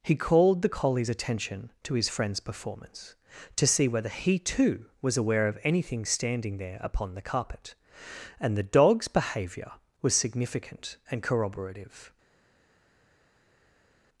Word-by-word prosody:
He 160 - +3
called 175 +6 +5
the 215 - +4
collie's 125 -8 0
attention 115 -2 -5
to 140 - -5
his 115 -5 +2
friend's 105 -3 -2
performance - - -11 0.4
to 145 - +3
see 140 0 +6
whether 115 -1 -3
he 185 - +1
too 195 - +1 0.2
was 130 -1 0
aware 110 -2 +2
of 105 0 -5
anything 150 -9 -1
standing 115 -2 -1
there 95 0 -10
upon 100 -4 -6
the 100 - -11
carpet, - - -6 0.7
and 105 -2 -1
the 105 - -1
dog's 145 - +6
behaviour 105 - -3 0.3
was - - +2
significant 120 0 -1
and - - -5
corroborative. 100 -4 -5
115 Hz, 130 wpm, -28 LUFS, 105-140 Hz, 0.7 s, see